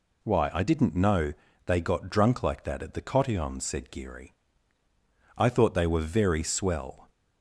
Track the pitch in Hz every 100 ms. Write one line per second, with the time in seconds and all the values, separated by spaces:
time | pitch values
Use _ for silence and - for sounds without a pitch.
0 | _ _ 113 92 71 80 101 156 101 87
1 | 101 98 73 - _ _ - 90 85 85
2 | 95 107 107 123 78 71 - 67 78 -
3 | - 131 131 98 71 67 - 73 67 69
4 | 65 62 65 _ _ _ _ _ _ _
5 | _ _ _ - 117 123 110 92 85 82
6 | 78 110 101 80 80 - 95 80 65 -
7 | - _ _ _